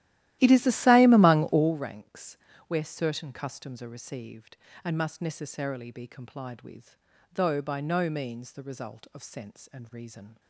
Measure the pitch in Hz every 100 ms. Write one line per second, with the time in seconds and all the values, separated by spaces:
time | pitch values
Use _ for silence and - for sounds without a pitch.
0 | _ _ _ _ 247 254 262 - 254 247
1 | 254 233 175 156 151 156 160 156 127 104
2 | - - - - _ - _ 160 156 -
3 | 160 147 147 - 139 - 143 123 120 117
4 | - 135 113 113 _ - _ - 180 160
5 | 160 - 165 - 147 - 139 131 120 123
6 | 123 - 120 143 127 120 123 - _ _
7 | _ _ _ - 180 143 143 139 147 175
8 | 175 151 131 117 127 - 135 127 113 110
9 | - 131 - - 104 - - 135 113 117
10 | 117 113 101 113